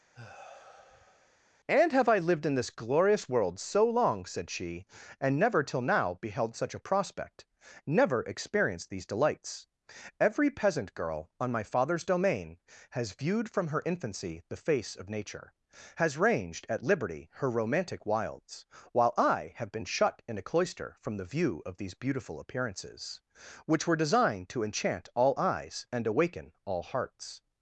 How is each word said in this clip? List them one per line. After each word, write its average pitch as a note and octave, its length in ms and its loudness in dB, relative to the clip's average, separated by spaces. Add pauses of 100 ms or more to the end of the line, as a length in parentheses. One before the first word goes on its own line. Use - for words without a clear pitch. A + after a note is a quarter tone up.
(1700)
"And D4 240 6
have B3+ 160 6
I A3 100 6
lived E3 260 2
in C#3+ 100 2
this B2 160 0
glorious E3 580 2
world G2+ 280 2
so G#3+ 300 2
long," F#3+ 380 2
said - 260 -8
she, F2 340 -6 (360)
"and C#3 180 2
never G3+ 240 4
till B2+ 180 -2
now B2+ 340 0
beheld A2+ 420 -4
such - 180 -4
a G2+ 40 -8
prospect, - 680 -4 (420)
never D3 360 2
experienced G#2+ 680 -2
these F#2+ 180 -8
delights! - 640 -2 (500)
Every A#3+ 320 4
peasant D3+ 420 0
girl, D#2+ 460 -6
on B2 140 -2
my A2+ 100 0
father's C#3 400 0
domain, D#3 560 0 (320)
has A#2 240 -4
viewed G#3+ 340 -2
from F3 200 -2
her D3 160 -2
infancy G#2 640 -6
the - 100 -8
face C3 380 0
of F#2 120 -14
nature; - 440 -10 (420)
has D#3 220 0
ranged, D3+ 520 0
at A2+ 140 -2
liberty, G#2+ 520 -2
her C#3 140 -2
romantic A#2 560 -2
wilds, G2+ 600 -4 (260)
while A#2+ 260 4
I D#3 380 2
have A2 160 -6
been A2 140 -6
shut - 420 0
in A2 100 -6
a F#2+ 60 -6
cloister E3 560 -2
from G#2+ 180 -6
the F#2 140 -8
view C3+ 340 0
of F#2 120 -10
these F#2 180 -8
beautiful B2 460 -6
appearances, - 800 -8 (460)
which D#3 200 2
were E3 160 2
designed D3 460 2
to A2 160 0
enchant G#2+ 500 -2
all C3 220 6
eyes, B2 560 -4
and A#2 160 0
awaken G#2+ 420 0 (140)
all F2+ 180 -2
hearts. - 580 -8 (200)